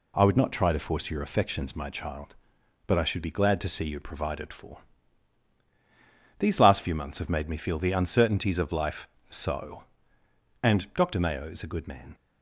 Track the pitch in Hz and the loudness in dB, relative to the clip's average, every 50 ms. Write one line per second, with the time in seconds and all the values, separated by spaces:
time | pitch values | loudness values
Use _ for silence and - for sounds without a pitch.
0 | _ _ - - 101 101 90 127 131 - - - 92 87 80 76 - - 82 76 | _ _ 2 4 4 6 6 4 2 2 0 0 2 2 2 0 -2 -2 -2 -2
1 | - - 78 73 71 - - 107 98 - - - 69 67 - 80 73 71 - - | -2 -4 -4 -6 -6 -2 -2 -2 -2 0 -4 -6 -6 -6 -6 -8 -10 -8 -8 -8
2 | - 76 71 71 73 _ - - _ _ _ _ _ _ _ _ _ - 101 85 | -8 -8 -10 -10 -14 _ -20 -20 _ _ _ _ _ _ _ _ _ 0 2 2
3 | 82 - - 90 82 82 76 - 98 101 101 92 - 98 - - 85 78 73 71 | 2 0 -4 -4 -6 -4 0 2 2 2 2 2 2 0 0 0 -2 -4 -4 -8
4 | - - 78 71 76 76 76 - - - - - - - - - _ _ _ _ | -8 -10 -8 -6 -4 -4 -4 -6 -10 -12 -14 -18 -18 -18 -20 -20 _ _ _ _
5 | _ _ _ _ _ _ _ _ _ _ _ _ _ _ _ _ _ _ _ _ | _ _ _ _ _ _ _ _ _ _ _ _ _ _ _ _ _ _ _ _
6 | _ _ _ _ _ _ _ _ 202 208 190 - 120 101 98 - - 92 80 78 | _ _ _ _ _ _ _ _ 0 2 4 8 8 8 8 6 2 -2 -4 -2
7 | 71 71 - - 85 73 85 78 76 76 80 76 - 95 85 78 90 90 95 92 | -4 -6 -6 -8 -4 -2 -2 -2 -2 -4 -6 -6 -4 -4 -4 0 0 0 2 2
8 | 92 - - 123 117 107 107 95 - 101 85 90 85 - 87 78 76 76 - - | 0 2 4 4 4 4 2 0 0 0 0 0 -2 -2 -2 -2 -2 -4 -6 -8
9 | - _ _ _ _ _ - - - - 69 - - - - - - _ _ _ | -16 _ _ _ _ _ -4 -2 -2 -2 -4 -4 -6 -12 -16 -18 -18 _ _ _
10 | _ _ _ _ _ _ _ _ _ _ _ _ - 117 107 95 87 - _ - | _ _ _ _ _ _ _ _ _ _ _ _ 2 4 4 4 0 -4 _ 0
11 | 180 180 - 95 87 82 76 67 71 80 82 - - 80 87 82 78 - - 64 | 0 0 2 -2 0 0 -2 -4 -8 -6 -6 -6 -6 -6 -6 -8 -8 -8 -14 -14
12 | 64 - - _ _ _ _ _ | -14 -18 -20 _ _ _ _ _